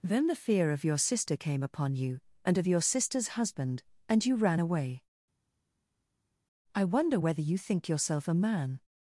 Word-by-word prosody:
Then 220 +11 +2
the 340 0 +1
fear 195 - +2
of 145 -1 -3
your 155 -2 +1
sister 160 - +2
came 145 -3 -3
upon 140 0 -3
you, 130 0 -4 0.2
and 180 0 +3
of 180 - +1
your 180 -2 +3
sister's 255 - +2
husband, 140 - -3 0.3
and 220 0 +4
you 260 0 +3
ran 200 -8 +3
away! 150 -8 -2 1.7
I 200 - +2
wonder 265 - +2
whether 165 -2 0
you 160 +4 0
think 190 -2 -3
yourself 155 -1 0
a 170 - +1
man!" 170 -9 0
170 Hz, 175 wpm, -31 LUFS, 145-215 Hz, 1.7 s, and